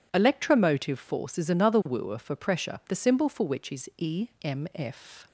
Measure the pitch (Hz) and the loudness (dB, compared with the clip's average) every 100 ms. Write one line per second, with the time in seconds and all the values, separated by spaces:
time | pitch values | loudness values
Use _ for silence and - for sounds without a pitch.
0 | _ 180 226 - - 269 175 143 - 131 | _ 4 4 2 2 4 6 2 -2 -6
1 | - 143 - - 160 175 214 220 160 123 | -4 -6 -4 -6 0 2 4 4 0 -4
2 | 92 110 - - - 180 - - - 185 | -4 -8 -8 -6 -2 -2 -4 -10 -8 -2
3 | 247 254 302 - 175 135 - 135 - - | 2 2 0 -2 -2 -2 -4 -12 -12 -6
4 | 160 170 233 _ 156 135 151 - 120 - | -4 -4 -6 _ -6 -6 -8 -8 -8 -10
5 | - - - | -20 -20 -20